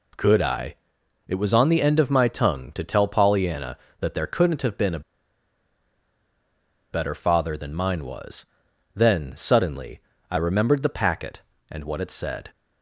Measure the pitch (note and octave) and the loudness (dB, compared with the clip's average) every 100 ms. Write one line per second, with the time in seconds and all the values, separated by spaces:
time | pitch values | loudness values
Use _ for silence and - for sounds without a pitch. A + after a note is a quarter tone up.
0 | _ - G2+ G#2 C#2+ A#1+ A#1+ - _ _ | _ -2 4 4 2 -4 -8 -12 _ _
1 | _ _ - F#2+ G2+ A2+ D3 E3 D3 D3+ | _ _ -8 -4 2 4 4 2 2 2
2 | C3 C#3 A#2+ - A2 C2+ C2 - E2 G#2 | 2 2 2 2 0 0 -8 -10 -2 0
3 | G2+ - G2+ G#2 F2+ D2 B1+ - _ _ | 2 4 4 4 0 -4 -8 -12 _ _
4 | E2+ - D#2 - F3 D#3 A#2+ - G2+ E2 | -6 -4 -6 0 0 2 -4 -2 -2 -2
5 | - _ _ _ _ _ _ _ _ _ | -10 _ _ _ _ _ _ _ _ _
6 | _ _ _ _ _ _ _ _ _ E2 | _ _ _ _ _ _ _ _ _ -4
7 | D#2 D#2 F2 E2+ D#2+ D2+ C#2+ D#2+ F#2 F2+ | -4 -2 2 2 0 -6 -6 -2 -2 -2
8 | C2+ A1+ G1+ - - _ _ _ _ - | -6 -12 -12 -14 -14 _ _ _ _ 2
9 | A2+ F2+ C#2+ C#2+ - A#2+ F2 C2+ B1 A1+ | 4 4 -2 -6 2 4 2 -4 -12 -16
10 | _ _ _ E2+ E2+ G2 A#2 C#3+ C3 - | _ _ _ -2 0 2 2 2 0 0
11 | G2+ D#2+ - - _ _ _ D#2 D2 D2 | 0 0 -8 -14 _ _ _ -10 -6 -6
12 | D#2 - D2+ B1+ - _ _ _ | -4 -4 -6 -8 -12 _ _ _